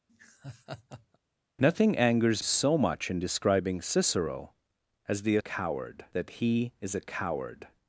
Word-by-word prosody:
Nothing 190 +8 +4
angers 115 -3 +4
so 145 +9 +3
much - - 0
in 90 - -3
describing 95 0 0
Cicero 185 - 0 0.6
as 100 -1 -2
the 105 0 +2
coward 105 - -6
that - - -5
he 120 +1 -1
is 95 0 -6
a 95 - -3
coward. - - -7
110 Hz, 115 wpm, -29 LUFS, 95-120 Hz, 0.6 s, Nothing